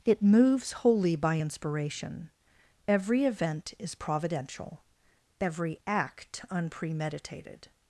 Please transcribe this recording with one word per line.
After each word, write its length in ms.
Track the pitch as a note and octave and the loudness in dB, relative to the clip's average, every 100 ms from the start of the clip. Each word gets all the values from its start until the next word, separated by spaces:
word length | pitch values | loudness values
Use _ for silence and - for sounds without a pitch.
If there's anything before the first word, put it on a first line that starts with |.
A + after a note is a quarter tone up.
It 180 | - G#3 | 2 4
moves 500 | G3+ A3 C4 C4 - | 8 8 8 4 -2
wholly 440 | - A#3+ A3+ F3+ | 2 4 4 2
by 240 | D#3+ D#3+ D#3+ | 2 0 0
inspiration; 920 | D#3 - D3+ D3+ D3 - - - D#3+ _ _ _ _ _ - | -2 -6 -6 -4 -4 -6 -10 -12 -14 _ _ _ _ _ 0
every 380 | G3+ F#3+ B3 | 0 2 2
event 480 | C#4 G#3 E3 D#3 - - | 2 0 -4 -4 -10 -12
is 160 | F3+ | -12
providential, 880 | - - D3+ E3 D#3+ C3 - - - _ _ _ _ _ _ | -10 -4 -2 -2 -4 -6 -12 -14 -14 _ _ _ _ _ _
every 400 | F#3 D#3+ E3 - - | -4 -2 -6 -6 -2
act 560 | G#3 C3+ - - - - | -2 -2 -8 -16 -16 -6
unpremeditated. 1200 | F#3 E3 - D#3+ D#3+ D#3 D3 - D3 - - - _ | -4 -4 -6 -6 -4 -4 -6 -12 -14 -14 -20 -20 _